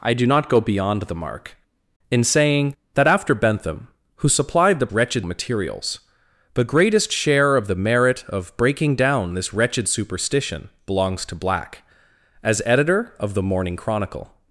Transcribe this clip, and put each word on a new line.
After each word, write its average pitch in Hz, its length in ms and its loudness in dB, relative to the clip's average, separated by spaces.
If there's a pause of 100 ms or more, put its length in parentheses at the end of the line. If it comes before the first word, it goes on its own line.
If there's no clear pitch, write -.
I 120 120 -2
do 120 120 2
not 143 240 2
go 120 120 4
beyond 98 420 -2
the 87 120 -8
mark 78 420 -12 (520)
in 120 140 2
saying, 143 520 2 (180)
that 143 140 4
after 175 260 2
Bentham, 104 540 -2 (300)
who 147 120 2
supplied 170 500 2
the 127 120 0
wretched 113 340 -2
materials, 87 760 -6 (540)
the 123 100 2
greatest 202 460 2
share 143 460 2
of 107 120 -2
the 95 80 0
merit 120 520 2
of 92 300 -6
breaking 143 380 2
down 123 380 0
this 90 200 -6
wretched 113 340 0
superstition - 840 -4 (160)
belongs 95 400 -2
to 90 100 -12
Black, 92 480 -4 (600)
as 110 220 0
editor 156 540 2
of 95 140 -4
the 95 100 0
Morning 92 320 -2
Chronicle. - 580 -6 (160)